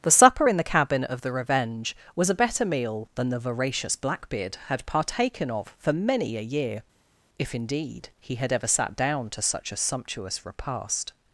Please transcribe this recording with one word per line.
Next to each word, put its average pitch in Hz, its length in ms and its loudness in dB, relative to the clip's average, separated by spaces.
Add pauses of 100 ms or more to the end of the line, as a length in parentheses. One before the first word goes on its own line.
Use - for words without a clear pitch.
The 165 80 4
supper 254 380 10
in 226 80 4
the 165 80 2
cabin 139 400 2
of 127 200 -6
the 127 100 -4
Revenge 123 640 -2 (180)
was 175 140 2
a 190 120 2
better 240 240 2
meal 117 500 -2
than 127 160 0
the 123 80 0
voracious 127 580 -2
Blackbeard 120 600 -4 (100)
had - 180 -4
partaken 160 680 -2
of 107 300 -6
for 151 100 2
many 175 460 0
a 110 140 -8
year, 123 320 -2 (540)
if - 160 -4
indeed 120 540 -6 (100)
he - 180 -6
had 127 180 -2
ever 117 140 0
sat - 280 0
down 131 360 0
to 107 100 -8
such - 280 -4
a 101 100 -8
sumptuous - 680 -6
repast. - 680 -6 (220)